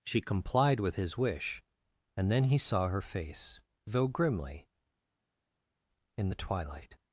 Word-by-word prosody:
She - - +1
complied 130 +7 +3
with 95 -4 0
his 90 -4 -3
wish, 125 -1 -1 0.5
and 95 +1 +2
then 130 +3 +5
he 135 +2 +5
saw 95 -9 +2
her 100 +2 -1
face, 85 -5 -6 0.2
though 125 +4 +2
grimly, 125 - -1 1.5
in 95 -3 -1
the 95 - -2
twilight. 80 -7 -6
100 Hz, 135 wpm, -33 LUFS, 90-130 Hz, 1.5 s, then